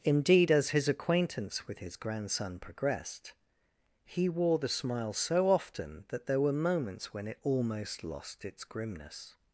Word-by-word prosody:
Indeed, 165 +4 +7
as 150 -2 +6
his 150 -2 +2
acquaintance 170 - 0
with - - -9
his 90 -1 -11
grandson 105 -4 -4
progressed, - - -5 0.7
he 180 +1 -1
wore 170 -1 +2
the 135 -4 -3
smile 120 -5 -2
so 175 - +2
often 100 - 0
that 120 0 -7
there 135 0 +1
were 145 +4 +2
moments 135 - -3
when 105 0 -7
it 110 - -9
almost 115 -8 -2
lost - - -10
its - - -11
grimness. 105 -10 -10
135 Hz, 150 wpm, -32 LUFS, 105-165 Hz, 0.7 s, Indeed